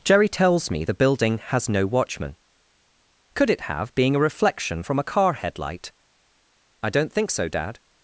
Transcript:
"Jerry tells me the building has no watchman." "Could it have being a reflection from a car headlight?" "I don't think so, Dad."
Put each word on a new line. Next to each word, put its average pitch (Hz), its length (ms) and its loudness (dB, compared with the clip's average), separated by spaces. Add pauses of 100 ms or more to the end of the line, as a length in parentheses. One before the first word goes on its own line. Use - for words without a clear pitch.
"Jerry 202 260 6
tells 180 420 2
me 80 140 -2
the 92 120 -2
building 123 440 2
has - 300 -4
no 101 180 2
watchman." 98 500 -4 (960)
"Could 262 160 2
it - 120 0
have 85 320 -6
being 131 200 2
a 143 60 2
reflection 147 640 0
from 135 200 -2
a 139 40 -4
car 190 320 0
headlight?" 80 580 -8 (880)
"I 107 80 -2
don't 147 220 0
think 214 180 -2
so, 87 180 -2
Dad." 82 300 -6 (240)